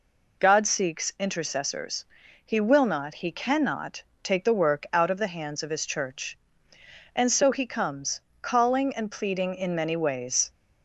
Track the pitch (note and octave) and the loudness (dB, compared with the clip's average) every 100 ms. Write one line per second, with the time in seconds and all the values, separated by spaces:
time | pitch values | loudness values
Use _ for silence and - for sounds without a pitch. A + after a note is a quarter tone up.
0 | _ _ _ _ F#3 G3+ G#3 - F3+ D#3+ | _ _ _ _ 6 6 4 0 -2 -2
1 | - - G3 F3 D3+ C#3 C#3+ - - - | -8 -4 -4 -4 -4 -4 -4 -6 -8 -10
2 | - - - - _ A3 G#3+ C#4+ B3 D3+ | -10 -20 -20 -20 _ 0 4 6 6 0
3 | C#3+ - F3 - A#3 D4+ A#3+ D3 D3+ - | -4 -6 -8 -6 -2 0 2 -2 -8 -14
4 | _ _ - F#3+ A#3 A3 D#3 D3 - F3 | _ _ -2 0 2 4 4 2 0 2
5 | E3+ F#3+ G#3+ E3+ D3+ D3 D3+ D3+ - - | 2 0 -4 -6 -8 -8 -6 -6 -4 -4
6 | C3 - - - _ _ _ - - - | -6 -6 -12 -12 _ _ _ -20 -20 -20
7 | - - B3 - C#4 C4 B3 A#3 F3 C#3 | -8 0 0 4 4 2 -4 -4 -4 -4
8 | C#3 - _ _ - B3 A#3+ C4 C#4 - | -8 -8 _ _ 0 2 4 2 0 -2
9 | G#3+ - G#3 F#3+ F#3 F#3 F#3 E3+ D#3+ E3 | -8 -4 -4 -2 -4 -2 -2 -2 -2 0
10 | D#3 C3 B2 - - _ _ _ | 0 -2 -2 -2 -2 _ _ _